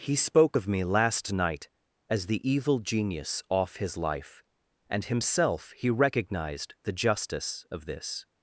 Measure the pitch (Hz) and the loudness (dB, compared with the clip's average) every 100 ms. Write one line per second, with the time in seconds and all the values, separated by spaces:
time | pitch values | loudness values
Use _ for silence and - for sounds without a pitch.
0 | - 139 - 160 160 123 95 98 90 101 | -2 -2 4 6 6 6 4 4 2 4
1 | 113 - - 95 87 80 - _ _ _ | 4 0 -2 0 0 -2 -12 _ _ _
2 | _ 110 90 110 131 139 147 131 104 110 | _ -2 0 -2 0 0 2 0 0 -2
3 | 104 80 71 - - 95 92 - 95 82 | 0 -4 -6 -8 0 0 0 -4 -6 -2
4 | 82 73 - - _ _ _ _ _ 104 | -4 -4 -8 -20 _ _ _ _ _ -4
5 | - 120 - - 151 85 - - 123 117 | -2 -2 0 0 0 0 -8 -4 -2 2
6 | 139 123 95 92 78 71 - - - 90 | 2 0 -2 -4 -4 -8 -12 -10 -8 -2
7 | 113 104 - 76 - - - 82 78 73 | 0 0 -4 -6 -6 -12 -12 -12 -8 -10
8 | - - - _ | -10 -12 -16 _